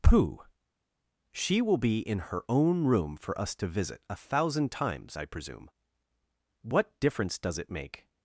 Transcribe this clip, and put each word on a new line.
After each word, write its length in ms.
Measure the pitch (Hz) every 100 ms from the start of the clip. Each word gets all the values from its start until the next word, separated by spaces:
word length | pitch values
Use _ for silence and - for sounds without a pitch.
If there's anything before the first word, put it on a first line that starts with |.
Pooh! 360 | - 226 85 - - _ _ _ _ _ _ _ _
she 300 | - - 202
will 160 | 226 160
be 240 | 117 110
in 180 | - 101
her 260 | 85 90 -
own 380 | 127 160 175 143
room 320 | 113 76 73
for 200 | - -
us 160 | 101 -
to 100 | 95
visit 360 | 90 85 - -
a 80 | 101
thousand 560 | - 139 165 147 143
times, 460 | - 135 67 50 78
I 80 |
presume. 440 | 73 80 73 60 - _ _ _ _ _ _ _ _ _
What 360 | 113 151 214 _
difference 360 | 143 - 95 -
does 220 | 92 80
it 100 | 80
make 380 | 76 69 - _ _